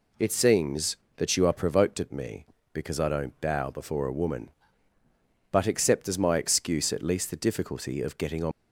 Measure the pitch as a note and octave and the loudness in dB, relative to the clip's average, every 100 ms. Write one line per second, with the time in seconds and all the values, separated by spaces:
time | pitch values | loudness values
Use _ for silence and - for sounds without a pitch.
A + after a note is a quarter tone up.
0 | _ _ A2 - B2 G#2 D2+ C#2+ D#2 - | _ _ -2 4 6 6 2 -2 -4 -6
1 | _ - E2+ - F2+ - F2 E2 G2+ - | _ -6 -2 2 2 2 2 4 4 0
2 | - C#2+ B1 G1+ - _ _ D#2 D2+ D#2 | -8 -6 -8 -10 -16 _ _ -10 -6 -2
3 | D#2 D2 C2 - D#2 D2 C2 C#2 - D2+ | 0 -2 -4 -6 -4 -2 -4 -8 -6 -4
4 | C2+ C#2 E2+ C2 G#1+ _ _ _ _ _ | -2 -2 -4 -4 -10 _ _ _ _ _
5 | _ _ _ _ _ F#2+ G2 - - A2 | _ _ _ _ _ 2 2 0 4 2
6 | - F#2 F#2 E2 - - - D#2+ - - | 2 0 2 2 2 0 0 0 0 -2
7 | E2 F#2 - D#2+ A#2 - F2 C2 - C2+ | -2 -2 -2 -2 -2 -2 -6 -6 -6 -4
8 | C#2 - D#2+ D#2+ E2 - _ | -6 -4 -4 -2 -4 -6 _